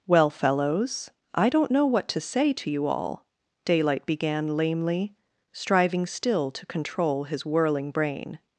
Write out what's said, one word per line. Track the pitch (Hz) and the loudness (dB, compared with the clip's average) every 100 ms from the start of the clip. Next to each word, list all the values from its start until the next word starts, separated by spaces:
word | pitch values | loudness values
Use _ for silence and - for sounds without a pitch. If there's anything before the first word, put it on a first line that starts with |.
| - | 6
"Well, | 175 151 | 6 6
fellows, | - 135 139 143 165 254 - - _ _ | 2 0 2 0 0 -2 -6 -12 _ _
I | - 220 | 0 2
don't | 311 302 | 2 2
know | 269 285 | 2 2
what | 240 - | 0 -2
to | 160 | -6
say | - 247 294 | -4 0 0
to | 262 147 | 0 -4
you | 147 143 | -2 0
all," | 139 85 - _ _ _ _ - | -2 -4 -8 _ _ _ _ 0
Daylight | 165 151 139 - | 2 2 0 -2
began | 156 156 151 151 151 | -2 -2 -2 -2 0
lamely, | 160 165 165 170 202 _ _ _ _ | 0 0 -2 -2 -4 _ _ _ _
striving | - - 190 180 180 175 | -14 0 2 4 0 -4
still | - 247 196 135 | -4 -2 0 -2
to | - - | -6 -8
control | 170 147 - 165 139 143 | -6 -6 -2 0 0 -4
his | 147 151 | -6 -2
whirling | 160 160 147 143 | 0 2 0 -2
brain. | 156 151 139 - 156 _ | -2 -2 -4 -10 -14 _